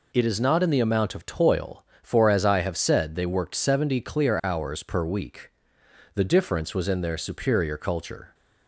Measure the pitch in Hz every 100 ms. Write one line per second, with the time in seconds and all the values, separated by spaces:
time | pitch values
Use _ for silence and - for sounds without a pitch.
0 | _ 120 117 101 131 165 175 139 113 110
1 | 107 - - - 165 82 - - _ _
2 | - 120 110 101 101 98 90 82 - 135
3 | 78 80 90 92 87 - - 139 147 127
4 | - 151 139 95 95 85 69 76 - 92
5 | 82 101 65 - - _ _ _ _ -
6 | - - 95 180 - 85 80 95 90 92
7 | 85 82 - 90 - 110 80 76 - 87
8 | - - - _ _ _